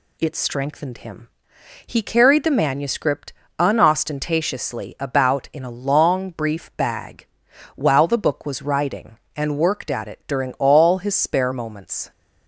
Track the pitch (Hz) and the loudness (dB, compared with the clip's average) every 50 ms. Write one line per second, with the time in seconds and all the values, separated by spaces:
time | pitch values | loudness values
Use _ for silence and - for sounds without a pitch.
0 | _ _ _ _ 165 156 - - - - - 143 135 147 - - 147 135 120 - | _ _ _ _ -4 -4 -2 -4 -6 -4 -4 -4 -4 -4 -6 -8 -10 -10 -10 -10
1 | - 120 98 - 117 _ _ _ _ _ _ _ - - - - - - - 233 | -12 -14 -14 -14 -18 _ _ _ _ _ _ _ -20 -20 -20 -20 -20 -4 -4 -4
2 | 214 - - 233 240 262 294 302 277 320 294 226 165 143 135 139 143 139 - - | -4 0 -2 2 2 4 2 2 2 0 0 2 0 0 -2 -4 -6 -6 -8 -4
3 | - 156 143 - _ - - _ _ _ _ - 170 190 220 233 185 156 156 - | -2 -2 -2 -2 _ -20 -20 _ _ _ _ 0 0 2 4 4 4 4 4 2
4 | - - 147 135 - - 170 160 151 - - 120 - - - 117 101 110 - _ | -4 -6 -6 -6 -4 -2 -2 -2 -2 -4 -6 -6 -8 -8 -8 -8 -8 -8 -8 _
5 | 139 131 - 143 131 127 135 139 - - - 135 131 123 120 120 127 135 139 151 | -8 0 2 4 4 4 2 0 -4 -10 -12 -10 -10 -8 -10 -6 0 2 4 6
6 | 160 170 185 190 190 190 165 - 151 151 156 165 - - _ - 139 120 113 110 | 6 6 4 0 -2 -8 -6 -2 -2 -2 -2 -4 -6 -14 _ -2 -2 -2 -2 -6
7 | 98 107 - - - _ _ _ _ _ _ - - - _ - 131 151 135 143 | -10 -12 -16 -20 -20 _ _ _ _ _ _ -20 -20 -20 _ 0 2 4 6 6
8 | 160 180 233 220 - 156 135 _ - 147 135 - 135 143 143 139 147 135 117 92 | 4 4 2 0 0 -2 -2 _ -8 -8 -8 -6 -4 -2 0 0 0 -2 -4 -8
9 | - - 113 _ _ _ _ 151 151 151 147 143 160 185 202 _ - - 135 113 | -12 -16 -20 _ _ _ _ -4 -2 -2 0 2 2 0 0 _ -4 -6 -4 -4
10 | 104 107 - _ _ - 143 135 131 127 - _ 135 135 143 151 165 170 185 185 | -6 -10 -14 _ _ -4 -2 -2 -2 -4 -4 _ 4 6 8 8 8 6 4 2
11 | 175 208 196 - - - - 139 127 127 131 127 117 113 107 101 92 - - - | -2 -4 -2 -2 -4 0 0 0 0 0 -2 -4 -6 -8 -10 -14 -12 -10 -10 -10
12 | - - _ _ _ _ _ _ _ | -10 -12 _ _ _ _ _ _ _